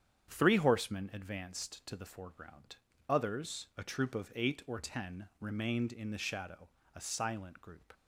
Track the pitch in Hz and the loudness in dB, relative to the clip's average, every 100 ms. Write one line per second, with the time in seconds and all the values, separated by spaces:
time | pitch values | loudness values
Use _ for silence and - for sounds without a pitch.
0 | _ _ _ - 160 220 151 110 - 98 | _ _ _ 6 8 8 8 6 2 -4
1 | 95 104 95 101 92 92 - - - 95 | -4 -6 -6 -6 -6 -8 -8 -10 -10 -10
2 | 92 - 90 - 78 73 - - _ _ | -10 -10 -12 -12 -16 -16 -20 -20 _ _
3 | - 143 110 117 160 - - - - - | 2 4 4 -2 -4 -8 -10 -10 -6 0
4 | 131 110 101 117 120 151 - 117 - 123 | 0 0 -4 2 2 2 -6 -6 -4 -6
5 | 92 90 101 _ 107 104 113 120 120 120 | -6 -8 -12 _ -4 0 2 2 0 -2
6 | 107 104 - 104 90 82 85 _ _ - | -6 -4 -2 -4 -6 -12 -18 _ _ -12
7 | - - 113 110 92 85 - 80 _ - | -6 0 0 0 -8 -12 -16 -18 _ -20